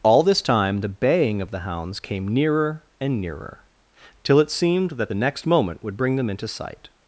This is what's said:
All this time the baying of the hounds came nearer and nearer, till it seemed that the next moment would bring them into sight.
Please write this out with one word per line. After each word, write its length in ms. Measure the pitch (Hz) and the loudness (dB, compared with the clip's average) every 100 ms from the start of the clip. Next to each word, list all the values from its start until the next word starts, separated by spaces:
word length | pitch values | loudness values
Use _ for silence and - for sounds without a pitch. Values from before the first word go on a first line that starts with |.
All 200 | 110 120 | 6 6
this 180 | 175 196 | 4 2
time 380 | - 117 98 101 | 2 2 2 0
the 100 | 98 | -4
baying 540 | 95 127 180 131 104 | -2 0 2 2 -2
of 80 | 92 | -4
the 80 | 95 | -8
hounds 400 | 90 85 85 98 | -6 -6 -6 -10
came 280 | - 98 95 | -8 -6 -2
nearer 560 | 120 156 151 151 156 _ _ | 0 2 2 0 -4 _ _
and 220 | 139 120 | -4 -2
nearer, 440 | 90 76 - - _ _ _ _ - _ | -4 -8 -12 -16 _ _ _ _ -20 _
till 160 | - 143 | 4 4
it 100 | 151 | 4
seemed 420 | - 175 180 185 | 0 0 2 -2
that 200 | 131 107 | -2 -2
the 60 | |
next 300 | 101 127 - | 0 -2 -2
moment 380 | 160 170 95 80 | 2 2 2 -4
would 140 | 107 101 | -10 -2
bring 180 | 127 | 0
them 160 | 135 120 | 0 -2
into 160 | 95 110 | -4 -8
sight. 420 | - - - - _ | -10 -12 -14 -20 _